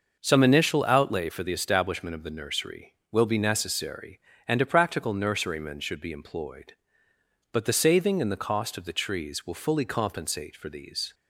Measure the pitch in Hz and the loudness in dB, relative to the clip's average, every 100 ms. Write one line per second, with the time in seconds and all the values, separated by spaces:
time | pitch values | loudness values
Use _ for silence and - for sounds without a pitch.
0 | _ _ - 139 131 143 160 151 - 131 | _ _ 4 6 8 8 6 0 4 4
1 | 139 101 82 - 90 85 - 95 92 85 | 4 -2 -4 -6 -4 -4 2 2 2 -4
2 | 85 80 80 78 71 - - - - _ | -6 -8 -8 -10 -6 -6 -8 -14 -20 _
3 | _ 107 113 110 107 107 - - 73 - | _ 2 4 2 2 0 -2 -6 -6 -10
4 | - - _ _ - 120 135 170 170 - | -14 -20 _ _ -2 0 4 4 4 0
5 | 120 98 104 101 - 78 78 73 - 80 | -4 -2 -2 -2 -4 -6 -8 -10 -8 -8
6 | 85 71 - 85 73 67 - _ _ _ | -8 -10 -10 -8 -8 -12 -20 _ _ _
7 | _ _ _ _ _ 117 110 113 160 180 | _ _ _ _ _ -2 0 2 4 4
8 | 190 190 113 95 - 104 - - 90 - | 2 0 -2 -2 -2 -2 -2 -8 -8 -6
9 | - 92 76 71 - 87 - 156 120 - | -4 -4 -6 -10 -10 -6 -2 -2 -2 -2
10 | 104 - 76 - 76 - 76 73 71 - | -2 -4 -6 -8 -8 -12 -14 -14 -12 -10
11 | - _ | -10 _